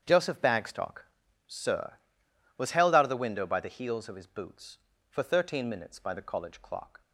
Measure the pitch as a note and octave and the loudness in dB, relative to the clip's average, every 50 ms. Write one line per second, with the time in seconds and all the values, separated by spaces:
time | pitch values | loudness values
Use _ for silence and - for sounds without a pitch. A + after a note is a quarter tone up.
0 | _ - E3+ F3 E3 - D3+ - - B2+ A#2 A2 G2 - - - - G1+ - - | _ 6 6 6 6 2 -4 2 2 4 4 2 0 -4 -6 -6 -6 -6 -8 -20
1 | - _ _ _ _ _ _ _ _ _ - - - B2 G2 - - - - _ | -20 _ _ _ _ _ _ _ _ _ -14 -4 -2 0 0 0 -2 -8 -12 _
2 | _ _ _ _ _ _ _ _ _ _ _ - C3 - - E3 F3 F3 E3 D#3 | _ _ _ _ _ _ _ _ _ _ _ -8 -6 0 4 4 4 8 8 6
3 | C#3 B2 C3 A#2+ B2+ A2+ G#2 G2+ G2 E2+ F#2+ F#2 F2+ F#2+ - - C3 A#2+ A#2 A2+ | 6 6 0 -2 -2 -4 -2 -4 -2 0 -2 -2 -2 -6 -10 -8 -6 -4 -4 -6
4 | G2+ - G2 F#2+ F2+ - _ A2 F#2 - - _ - - - _ _ _ _ _ | -6 -10 -14 -14 -16 -12 _ -10 -10 -10 -12 _ -20 -20 -20 _ _ _ _ _
5 | _ _ _ - C3 - E3 F3+ E3+ - - C#3 B2 A#2+ A2 F2+ E2+ - - - | _ _ _ -4 -2 2 0 0 0 0 -4 -4 -4 -4 -6 -6 -10 -14 -16 -10
6 | _ G2 F#2 F#2 F#2+ - - F#2 E2+ E2+ - - - - F#2+ F#2+ - - _ - | _ -6 -6 -6 -8 -6 -6 -6 -6 -8 -14 -18 -12 -10 -10 -10 -10 -14 _ -20
7 | _ _ | _ _